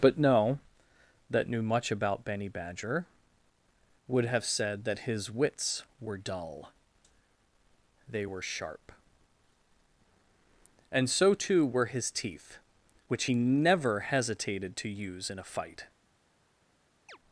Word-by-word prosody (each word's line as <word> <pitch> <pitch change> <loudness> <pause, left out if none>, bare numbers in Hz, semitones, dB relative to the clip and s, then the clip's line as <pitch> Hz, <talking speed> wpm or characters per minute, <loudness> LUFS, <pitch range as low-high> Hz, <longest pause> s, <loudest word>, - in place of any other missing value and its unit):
But 135 -2 +8
no 135 -3 +6 0.7
that - - +2
knew 115 -1 -2
much 115 +2 +1
about 100 -2 -1
Benny 100 -1 -5
Badger 90 - -5 1.0
would 125 -1 +2
have 120 -2 +1
said 105 -1 0
that 105 -2 -2
his 110 -5 -4
wits 140 +7 0 0.2
were 110 -2 -7
dull. 95 -3 -9 1.4
They 105 -2 -3
were 95 -2 -8
sharp. 90 - -7 2.0
And 130 -1 +3
so, 185 +9 +7
too, 185 -4 +4
were 125 -2 +2
his 125 -2 -2
teeth, - - -6 0.5
which - - 0
he 130 - +2
never 130 - +4
hesitated 105 -6 -1
to 110 - -4
use 100 -2 -7
in 100 - -9
a - - -10
fight. - - -8
110 Hz, 120 wpm, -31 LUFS, 100-130 Hz, 2.0 s, But